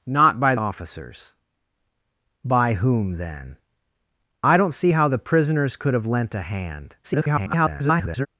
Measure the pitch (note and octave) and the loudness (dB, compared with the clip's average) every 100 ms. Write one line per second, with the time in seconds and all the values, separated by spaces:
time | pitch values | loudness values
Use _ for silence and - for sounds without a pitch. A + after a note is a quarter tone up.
0 | - C#3 D#3 A2 C3+ B2 G#2+ - E2+ - | -2 4 4 4 2 2 0 -4 -12 -12
1 | B1 - - _ _ _ _ _ _ _ | -16 -18 -20 _ _ _ _ _ _ _
2 | _ _ _ _ B2 B2 A#2+ G2+ B2 A#2 | _ _ _ _ 0 2 2 2 2 2
3 | G2 E2+ E2+ D2 C2 C#2 _ _ _ _ | -2 -4 -8 -10 -16 -18 _ _ _ _
4 | _ _ _ _ C3+ F3 G3 - F3+ D#3+ | _ _ _ _ 2 4 2 2 2 4
5 | D3+ B2+ - E3 D3+ D#3 C#3 - C#3+ B2 | 2 0 2 2 2 0 -2 -2 0 0
6 | A2 A#2+ A#2 G#2 E2 G2 F2 D2 C#2 - | 0 -2 -2 -6 -6 -6 -6 -10 -14 -18
7 | - - D3+ D3 F#3+ E3+ D#3 D2+ C#3+ E3+ | -4 -2 0 -2 -2 0 -2 -2 -2 0
8 | E2+ - C#3 | -2 -6 -6